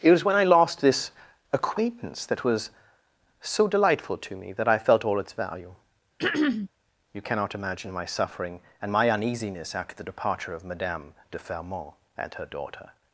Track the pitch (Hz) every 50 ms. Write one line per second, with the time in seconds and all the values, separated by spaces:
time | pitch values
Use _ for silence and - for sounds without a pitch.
0 | - 160 180 165 - 202 190 202 196 180 175 170 170 - - - - 139 127 -
1 | - - _ - - - _ _ _ _ - 131 - - - 202 226 240 233 233
2 | - 87 - - - - 120 - - 127 117 107 - - _ _ _ _ _ _
3 | _ _ _ _ _ _ _ _ - - - - 214 196 202 202 202 190 156 -
4 | - - 95 85 - - 101 95 92 95 95 - 113 117 110 110 - - 117 110
5 | - 110 101 101 95 - - - 101 92 82 90 87 90 87 _ _ _ _ _
6 | _ _ _ _ - 370 - 294 302 285 226 214 202 - _ _ _ _ _ _
7 | _ _ - 101 - - 120 107 101 98 - 104 98 95 92 90 - 98 92 90
8 | 87 - - - 101 - - - 92 87 90 85 _ - _ _ - 101 104 107
9 | 117 120 110 104 107 120 120 117 110 101 95 85 80 - - 92 87 - - -
10 | 104 95 92 - - 104 92 - - - 85 82 90 92 87 82 95 90 87 80
11 | 73 76 - _ - _ - 82 - - 92 82 82 90 95 90 78 73 - _
12 | _ _ _ - - - - - 82 - 73 71 69 - - - - - _ _
13 | _ _